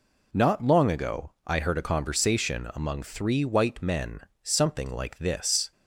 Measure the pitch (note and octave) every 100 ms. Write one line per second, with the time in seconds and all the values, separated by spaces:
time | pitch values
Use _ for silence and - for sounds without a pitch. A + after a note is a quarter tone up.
0 | _ _ _ F#2 A#2+ - A#2+ E3 B2+ D2+
1 | B1+ A1 C2+ _ - E2 D#2 D#2 - D#2+
2 | D2 D2+ G#2 A2+ - B1 A#1+ C#2+ D2+ C#2+
3 | - - G#2 C3+ C#3 G#2+ A#2 - F2+ E2+
4 | A#1+ G#1+ - _ - - D#3 - C2 B1
5 | B1+ - E2+ - - - - _